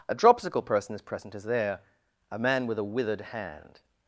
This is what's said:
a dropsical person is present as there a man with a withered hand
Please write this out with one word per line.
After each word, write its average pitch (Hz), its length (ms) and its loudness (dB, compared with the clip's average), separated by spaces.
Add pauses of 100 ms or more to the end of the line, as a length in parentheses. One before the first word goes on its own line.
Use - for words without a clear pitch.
a 110 80 -2
dropsical 202 460 6
person 107 340 0
is 98 80 -10
present - 320 -10
as 101 100 -12
there 107 360 -2 (500)
a 104 80 -8
man 127 280 0
with 110 120 -2
a 104 60 -4
withered 107 360 -2
hand 95 600 -12 (260)